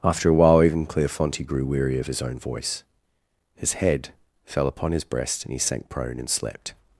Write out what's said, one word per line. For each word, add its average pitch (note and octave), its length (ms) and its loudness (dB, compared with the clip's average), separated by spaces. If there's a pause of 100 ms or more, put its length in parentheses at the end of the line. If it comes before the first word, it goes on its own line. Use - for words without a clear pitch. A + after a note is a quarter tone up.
After E2+ 260 2
a E2 40 6
while E2 300 8
even D#2+ 240 2
Cleofonte D2 580 -2
grew C2+ 200 -2
weary C2+ 340 0
of B1+ 80 -4
his C2 160 -6
own B1+ 160 -6
voice, - 460 -8 (720)
his - 200 -4
head D2 360 0 (360)
fell C#2 200 0
upon E2 260 -2
his D#2+ 120 -2
breast, - 400 -4
and - 80 -10
he C2 60 -6
sank - 320 -4
prone B1 280 -6
and B1 120 -8
slept. - 420 -6 (280)